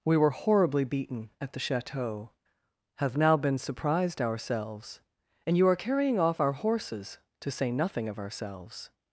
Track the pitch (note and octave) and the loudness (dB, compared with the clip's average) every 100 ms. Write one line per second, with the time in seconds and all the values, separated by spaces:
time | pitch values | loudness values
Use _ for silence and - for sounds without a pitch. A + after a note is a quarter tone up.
0 | D#3+ D#3+ D3+ C3 G#3+ G#3 E3+ C#3 C3 C#3 | 4 4 4 2 4 4 4 2 0 -2
1 | C3+ A#2+ A2 _ C3 C3 - B2+ - C#3 | -4 -8 -8 _ -8 -6 -2 -2 -2 -6
2 | A#2+ G#2+ A2 _ _ _ _ _ _ - | -4 -6 -10 _ _ _ _ _ _ -4
3 | C#3 C3+ D#3 D#3+ C#3+ C3+ - B2+ D3 E3 | -2 4 4 6 4 0 -4 -4 0 0
4 | F3+ - A#2 A2+ - A#2 A2 G#2+ - - | 0 -2 -2 -2 -4 -4 -4 -10 -14 -18
5 | _ _ _ _ - F3 F#3 F3+ A3+ C#4 | _ _ _ _ 0 4 4 2 0 0
6 | C#4+ A3+ E3 E3 C#3 C3+ A3 A3+ - G#2+ | 2 2 2 2 0 2 -2 -2 -4 -8
7 | G2 - _ _ C#3 - B2+ B2+ F3+ A#2+ | -10 -16 _ _ -8 -2 -2 0 0 -2
8 | A2 G#2 G2+ - G#2 F#2+ F2+ - - _ | -4 -6 -10 -8 -8 -8 -14 -16 -18 _
9 | _ | _